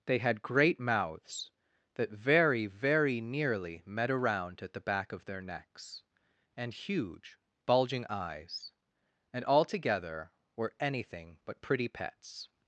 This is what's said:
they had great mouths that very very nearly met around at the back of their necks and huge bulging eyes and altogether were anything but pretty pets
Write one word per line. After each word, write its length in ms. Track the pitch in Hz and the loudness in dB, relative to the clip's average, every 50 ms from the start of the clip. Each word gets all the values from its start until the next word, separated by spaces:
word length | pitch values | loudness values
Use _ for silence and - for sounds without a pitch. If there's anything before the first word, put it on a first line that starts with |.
| _ | _
they 100 | - 131 | 2 0
had 240 | 117 117 123 113 107 | 2 4 2 0 0
great 380 | - - 123 139 147 165 - - | -4 0 4 6 6 6 4 2
mouths 720 | 123 120 117 107 92 82 80 - _ - - - - - _ _ _ _ _ _ _ _ _ | 0 2 2 2 2 0 -4 -10 _ -12 -12 -12 -12 -12 _ _ _ _ _ _ _ _ _
that 160 | - 117 101 | -4 -4 -4
very 560 | 107 104 107 135 147 165 170 156 131 113 110 | -4 -4 2 6 6 6 6 6 4 2 0
very 520 | 101 95 101 131 139 151 156 151 139 123 117 | -4 -4 -2 0 2 4 4 4 2 0 -2
nearly 640 | 113 117 127 147 156 135 113 98 90 85 82 82 _ | -2 -4 -2 -2 0 0 0 0 -2 -6 -10 -12 _
met 260 | 98 101 110 117 123 | -6 -2 -2 0 0
around 520 | 135 131 123 117 104 98 90 87 95 - | 2 2 2 2 2 0 -2 -6 -8 -10
at 100 | 98 90 | -12 -10
the 60 | - 110 | -10 -6
back 320 | - - 101 98 98 _ | -4 -2 -2 -2 -2 _
of 140 | - 90 - | -10 -10 -8
their 160 | - 98 95 | -8 -8 -8
necks 640 | 92 92 87 85 - _ _ - - - - - _ _ _ _ _ _ _ _ _ _ _ | -8 -8 -10 -10 -12 _ _ -18 -16 -16 -16 -18 _ _ _ _ _ _ _ _ _ _ _
and 180 | - 120 120 | -8 -8 -6
huge 640 | 113 - - - 202 175 113 87 80 - - - - _ _ _ _ _ _ | -6 -8 -6 -2 -2 -2 -2 -2 -8 -14 -16 -20 -20 _ _ _ _ _ _
bulging 420 | - 123 127 131 120 135 123 117 - | 6 6 6 6 2 -2 -6 -4 -6
eyes 600 | 107 101 90 82 76 76 78 - - - - - _ _ _ _ _ _ _ _ _ _ _ _ | -6 -4 -4 -6 -6 -10 -10 -12 -12 -12 -12 -16 _ _ _ _ _ _ _ _ _ _ _ _
and 100 | - 123 | -8 -6
altogether 880 | 123 - 139 151 160 - - 190 - 123 104 92 87 82 80 80 78 - _ _ _ _ _ | 2 6 6 6 6 4 0 -2 2 0 0 0 0 -6 -8 -8 -10 -12 _ _ _ _ _
were 180 | - 113 110 _ _ | -4 -4 -4 _ _
anything 600 | 147 143 139 123 - _ - 85 82 82 85 _ _ | -2 -2 -2 -4 -6 _ -12 -14 -12 -14 -20 _ _
but 160 | - 107 _ | -12 -12 _
pretty 280 | - - 123 123 120 120 | -2 -2 0 0 0 -2
pets 600 | - - 90 - _ _ - - - - - - _ _ _ | -2 -6 -8 -8 _ _ -20 -16 -14 -14 -16 -16 _ _ _